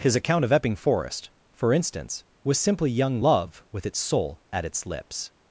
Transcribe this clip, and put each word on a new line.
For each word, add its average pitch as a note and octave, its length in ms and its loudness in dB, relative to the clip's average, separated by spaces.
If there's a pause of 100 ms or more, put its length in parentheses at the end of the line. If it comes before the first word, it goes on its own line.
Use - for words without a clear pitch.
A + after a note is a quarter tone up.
His B2 120 4
account E3 280 2
of A#2 80 2
Epping B2+ 260 2
Forest, F#2 520 -2 (220)
for A#2 200 0
instance, C3 520 -2 (200)
was C#3 140 2
simply F#3 340 0
young B2 320 0
love G#2 520 2
with G#2 160 -6
its G2 100 -6
soul E2 460 -2 (100)
at F2+ 100 -2
its - 220 -6
lips. - 460 -10 (200)